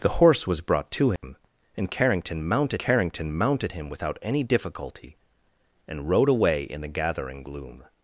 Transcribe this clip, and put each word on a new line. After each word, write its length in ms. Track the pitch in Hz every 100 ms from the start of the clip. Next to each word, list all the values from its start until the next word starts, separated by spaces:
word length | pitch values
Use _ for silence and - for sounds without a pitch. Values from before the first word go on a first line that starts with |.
The 160 | - -
horse 300 | 170 143 -
was 140 | 80
brought 280 | - 78 -
to 200 | - 135
him, 260 | 92 67 - _ _ _ -
and 140 | 95
Carrington 520 | - 131 95 - 82
mounted 400 | 80 117 147 98
Carrington 540 | - 123 90 - 78
mounted 420 | 80 113 143 -
him 180 | 85 73
without 280 | 73 78 -
any 180 | 104 143
difficulty, 760 | 120 120 90 - 69 - - - _ _ _ _ _ _ -
and 240 | 76 73
rode 180 | 95 135
away 360 | 123 92 76
in 180 | 71 73
the 60 | 76
gathering 560 | 76 80 80 67 69
gloom. 400 | 67 71 65 64 65 _